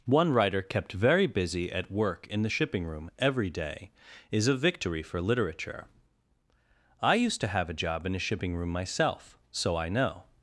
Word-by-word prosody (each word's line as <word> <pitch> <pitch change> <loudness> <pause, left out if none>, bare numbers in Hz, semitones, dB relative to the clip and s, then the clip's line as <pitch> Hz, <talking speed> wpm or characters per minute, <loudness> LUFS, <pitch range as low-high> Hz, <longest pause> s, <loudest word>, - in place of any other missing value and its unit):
One 150 +4 +5
writer 100 -5 +4
kept 95 - -4
very 140 - +5
busy 90 - -2
at 90 0 -4
work 100 -3 -1
in 105 +1 -2
the 110 - 0
shipping 110 - 0
room 80 +1 -9
every 130 -6 +2
day 75 - -7 0.4
is 105 +2 +2
a 140 - +5
victory 130 - 0
for 90 +2 -5
literature. 110 -3 -2 1.1
I - - +6
used 230 0 +2
to - - 0
have 90 -4 -1
a - - -5
job 80 +2 -3
in 95 - -2
a - - -3
shipping 90 +1 -2
room 85 0 -4
myself, 90 +1 -1
so 85 - 0
I 80 0 -2
know. - - 0
95 Hz, 185 wpm, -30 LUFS, 85-120 Hz, 1.1 s, I